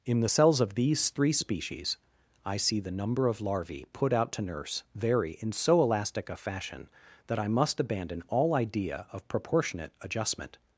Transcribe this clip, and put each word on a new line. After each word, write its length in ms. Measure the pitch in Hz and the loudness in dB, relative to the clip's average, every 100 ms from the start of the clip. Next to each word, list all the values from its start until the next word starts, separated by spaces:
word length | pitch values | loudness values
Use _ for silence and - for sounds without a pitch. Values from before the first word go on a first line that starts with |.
In 180 | - 120 | 2 2
the 80 | 113 | 2
cells 340 | - 160 139 | 6 6 6
of 140 | 107 | 2
these 340 | 101 131 151 - | 2 0 0 -2
three 240 | - 143 | 2 2
species, 640 | - - 92 - - - - _ _ _ _ | 2 -2 -4 -4 -8 -8 -10 _ _ _ _
I 120 | 98 101 | -6 -2
see 220 | - 107 | 0 -2
the 120 | 95 | -2
number 360 | 92 101 123 127 | -4 -2 2 2
of 140 | 110 | 0
larvae 440 | 101 98 82 71 - | -2 -2 -4 -10 -12
put 220 | - 135 | -2 2
out 180 | 120 117 | 4 2
to 80 | - | -2
nurse 440 | 98 78 - - - | -4 -6 -8 -10 -10
vary 420 | 104 113 123 82 80 | -2 2 2 0 -4
in 100 | 110 | -6
so 320 | 104 - 170 | -2 4 6
elastic 460 | 127 107 104 107 - | 6 2 0 -6 -8
a 80 | 87 | -8
fashion 520 | - 95 - 65 - - - - - | -6 -6 -8 -12 -16 -20 -20 -20 -4
that 120 | 113 | -2
I 100 | 104 | 0
must 320 | 117 147 - | 2 2 0
abandon 420 | 120 104 85 85 - | -2 -2 -4 -8 -2
all 260 | 117 165 | 0 2
idea 520 | 147 110 104 90 71 - | 2 0 -2 -2 -4 -8
of 160 | 98 _ | -12 _
proportionate 680 | 107 - 165 - 90 76 _ | -4 0 0 0 -6 -10 _
adjustment. 580 | 87 113 110 - 73 - _ | -6 -4 -4 -4 -10 -14 _